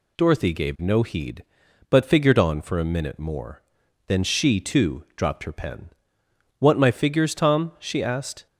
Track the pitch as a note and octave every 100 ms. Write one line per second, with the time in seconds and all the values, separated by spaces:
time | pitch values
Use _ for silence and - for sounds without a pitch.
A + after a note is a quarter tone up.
0 | _ - E3+ D#3 F#2 D#2+ C#2+ C#2+ F2+ A2
1 | A#2 E2+ C2 A#1+ - _ _ _ _ C3+
2 | - D#3+ C#3 A#2 E2+ D2+ - F2 E2 E2+
3 | D2+ - D#2+ D2+ A#1 - _ _ _ _
4 | _ F#2+ F#2 - D#3 G2 - C#3+ F2+ B1+
5 | - - E2+ C#2+ - - E2 A1+ E2 _
6 | _ _ _ _ _ _ C#3 C#3 C3 -
7 | D3 D3+ D#3 - F3 D3+ E3 _ - D3+
8 | A2+ B2+ - - _